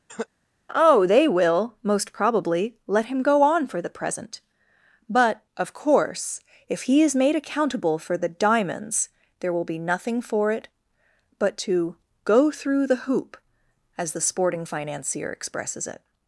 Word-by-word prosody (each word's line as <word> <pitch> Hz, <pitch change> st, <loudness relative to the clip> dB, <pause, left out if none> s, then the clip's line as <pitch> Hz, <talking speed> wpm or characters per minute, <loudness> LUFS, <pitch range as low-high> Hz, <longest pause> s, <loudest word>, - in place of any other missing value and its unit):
"Oh, 315 Hz, -, +7 dB
they 240 Hz, +12 st, +6 dB
will, 180 Hz, -, +2 dB
most 205 Hz, +1 st, 0 dB
probably, 205 Hz, 0 st, 0 dB
let 215 Hz, +3 st, +1 dB
him 265 Hz, +1 st, -3 dB
go 285 Hz, 0 st, +5 dB
on 300 Hz, 0 st, +4 dB
for 175 Hz, -7 st, -6 dB
the -, -, -6 dB
present; -, -, -7 dB, 0.7 s
but, 235 Hz, -1 st, +3 dB
of 185 Hz, -1 st, -4 dB
course, 295 Hz, -1 st, +1 dB, 0.3 s
if -, -, -4 dB
he 275 Hz, +4 st, +5 dB
is 310 Hz, -3 st, +4 dB
made 265 Hz, +4 st, +3 dB
accountable 265 Hz, -, -1 dB
for 175 Hz, +2 st, -4 dB
the 175 Hz, 0 st, -3 dB
diamonds 215 Hz, +3 st, 0 dB, 0.3 s
there 180 Hz, -1 st, -2 dB
will 170 Hz, 0 st, -2 dB
be 165 Hz, -1 st, -7 dB
nothing 185 Hz, +8 st, -2 dB
for 215 Hz, -2 st, 0 dB
it 250 Hz, +5 st, -7 dB, 0.7 s
but -, -, 0 dB
to 175 Hz, -4 st, -2 dB, 0.3 s
'go 265 Hz, +8 st, +5 dB
through 275 Hz, -1 st, -1 dB
the 260 Hz, 0 st, -1 dB
hoop,' -, -, -3 dB, 0.6 s
as 175 Hz, -3 st, -4 dB
the 170 Hz, -, -7 dB
sporting 175 Hz, 0 st, 0 dB
financier 150 Hz, -4 st, -6 dB
expresses -, -, -6 dB
it." -, -, -12 dB
215 Hz, 150 wpm, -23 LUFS, 175-265 Hz, 0.7 s, Oh